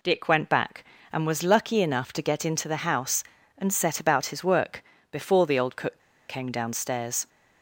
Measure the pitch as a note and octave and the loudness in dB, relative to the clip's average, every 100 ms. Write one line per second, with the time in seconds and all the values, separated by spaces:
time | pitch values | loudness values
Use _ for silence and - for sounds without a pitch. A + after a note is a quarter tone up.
0 | - F3 - D#3 - C3+ - - - - | 0 0 4 2 4 0 0 -8 -20 -20
1 | - D#3+ D#3+ D#3 F3 A3 - A3+ E3+ B2+ | -6 -2 -2 0 4 4 4 0 2 0
2 | C3 - D3 D3+ E3 D#3+ D3+ D#3 E3+ C3+ | -4 -4 -2 -2 -2 -4 -4 -4 0 -2
3 | C3 - - _ _ _ F#3+ - E3+ - | -2 -4 -6 _ _ _ -2 0 -2 0
4 | D#3+ C#3 - C#3+ F#3 F3 - - _ _ | 2 2 0 -4 2 2 0 -8 _ _
5 | _ D3 - F#3+ E3 C3+ B2+ - C#3+ _ | _ -12 2 4 6 2 0 -4 -8 _
6 | _ _ - C3+ B2+ A#2+ A#2 A#2 - B2 | _ _ -12 -8 -6 -4 -4 -4 -4 -4
7 | A#2+ A#2+ - _ _ _ | -4 -6 -8 _ _ _